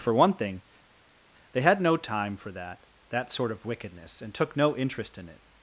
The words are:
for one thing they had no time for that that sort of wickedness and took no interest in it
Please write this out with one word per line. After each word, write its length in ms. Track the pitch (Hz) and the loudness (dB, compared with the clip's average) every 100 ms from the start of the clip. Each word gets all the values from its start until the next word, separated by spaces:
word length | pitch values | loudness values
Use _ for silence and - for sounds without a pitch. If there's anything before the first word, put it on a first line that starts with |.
for 140 | - | 2
one 180 | 113 180 | 6 6
thing 300 | 185 104 92 - - _ _ _ _ _ - - | 4 -4 -6 -14 -20 _ _ _ _ _ -20 -4
they 100 | 127 | 2
had 200 | 151 196 | 4 6
no 140 | 175 160 | 4 2
time 400 | - 107 104 98 | 0 -4 -2 -6
for 160 | 104 | -10
that 340 | 92 90 87 - _ _ | -12 -12 -14 -20 _ _
that 200 | 120 127 | -6 -4
sort 220 | - 120 | -2 -2
of 140 | 104 110 | -2 -6
wickedness 560 | 117 101 87 82 - | -8 -10 -14 -16 -12
and 120 | 110 | -12
took 220 | - 151 139 | -2 -2 2
no 200 | 147 131 | 2 2
interest 420 | 131 - 104 - | -2 -4 -8 -10
in 100 | 85 | -16
it 120 | 78 - - | -18 -20 -20